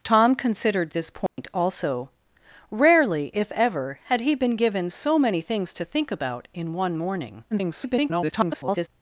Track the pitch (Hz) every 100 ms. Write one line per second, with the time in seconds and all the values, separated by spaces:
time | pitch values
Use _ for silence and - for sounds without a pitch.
0 | - 220 233 254 247 208 220 196 165 165
1 | 160 - 185 - - 185 180 - 156 127
2 | 135 _ _ _ _ - _ 214 302 339
3 | 262 156 143 208 202 - 233 170 131 139
4 | - 247 254 285 247 226 233 196 175 -
5 | 294 320 254 175 - 220 180 - 175 302
6 | 294 196 131 123 - 175 165 170 185 160
7 | 175 190 117 104 - 208 180 - 247 254
8 | 285 170 - - 180 - 131 - 170 _